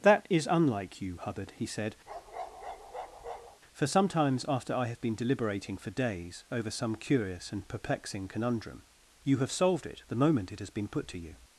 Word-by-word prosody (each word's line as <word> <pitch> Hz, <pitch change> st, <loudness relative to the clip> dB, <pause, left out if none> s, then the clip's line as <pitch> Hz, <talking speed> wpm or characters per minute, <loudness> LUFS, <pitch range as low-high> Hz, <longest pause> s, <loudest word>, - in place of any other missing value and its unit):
"That 205 Hz, 0 st, +9 dB
is 165 Hz, -4 st, +4 dB
unlike 135 Hz, -, +3 dB
you, 95 Hz, -2 st, -6 dB
Hubbard," -, -, -8 dB
he -, -, -3 dB
said, -, -, -4 dB, 1.8 s
"for 150 Hz, -, 0 dB
sometimes 155 Hz, -6 st, +4 dB
after 135 Hz, -5 st, 0 dB
I 125 Hz, -1 st, +1 dB
have 120 Hz, 0 st, -7 dB
been 115 Hz, -2 st, 0 dB
deliberating 110 Hz, -5 st, -1 dB
for -, -, -9 dB
days 90 Hz, -10 st, -3 dB
over 115 Hz, -3 st, -2 dB
some 110 Hz, 0 st, -2 dB
curious 105 Hz, -, 0 dB
and -, -, -6 dB
perplexing 95 Hz, -2 st, -4 dB
conundrum, 115 Hz, +1 st, -3 dB, 0.4 s
you 135 Hz, -1 st, +4 dB
have 135 Hz, -1 st, 0 dB
solved 185 Hz, -3 st, +4 dB
it -, -, -11 dB
the 115 Hz, -, -4 dB
moment 135 Hz, -, +4 dB
it 105 Hz, -, -10 dB
has 100 Hz, -, -8 dB
been 105 Hz, -2 st, -4 dB
put 150 Hz, +5 st, -4 dB
to 90 Hz, -, -8 dB
you." 80 Hz, -2 st, -13 dB
120 Hz, 175 wpm, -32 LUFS, 100-140 Hz, 1.8 s, That